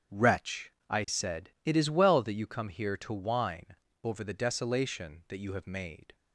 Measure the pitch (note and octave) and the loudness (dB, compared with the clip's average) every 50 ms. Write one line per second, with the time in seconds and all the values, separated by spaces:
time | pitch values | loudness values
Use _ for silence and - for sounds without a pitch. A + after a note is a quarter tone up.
0 | _ _ G2+ G2+ A2+ A#2+ A2 G2 _ - - - - - _ _ _ _ G#2 G#2+ | _ _ 0 4 6 6 6 4 _ -8 -8 -8 -10 -14 _ _ _ _ -2 -2
1 | G#2 - - - - F#2 E2+ E2 - - _ _ _ D#3+ D3+ D#3+ D3+ D3+ D3+ E3+ | 0 -2 -4 -4 -2 -2 -4 -6 -8 -12 _ _ _ 2 2 4 2 4 4 6
2 | F#3+ G3 E3+ C#3 G#2 A2 G2+ G#2+ G#2+ - - B2 A2 G#2 F2+ - G#2+ G2+ G2 - | 6 8 8 6 4 2 -2 -4 -4 -4 -4 -6 -6 -6 -6 -4 -4 -4 -4 -4
3 | - - A2+ G2+ F#2 G#2+ A#2+ B2 A#2 F#2+ E2 - - - - _ _ _ _ _ | -4 -6 -6 -4 -2 -2 0 0 0 -2 -4 -8 -12 -18 -20 _ _ _ _ _
4 | - A#2 G#2+ - G#2+ G2 G2 - A#2+ A#2+ - - C3 A#2 B2 B2+ C3+ C3 - - | -6 -6 -4 -4 -6 -8 -4 -2 -2 -2 -2 -2 -2 0 0 0 0 -2 -4 -8
5 | F2+ D#2 D2+ D#2+ _ _ - F#2+ G2+ G2 F#2+ F#2+ - F#2 F#2 F#2+ F#2 E2+ D#2 - | -10 -12 -12 -18 _ _ -10 -8 -6 -6 -6 -6 -6 -6 -8 -8 -8 -8 -12 -16
6 | - - - _ _ _ | -20 -20 -20 _ _ _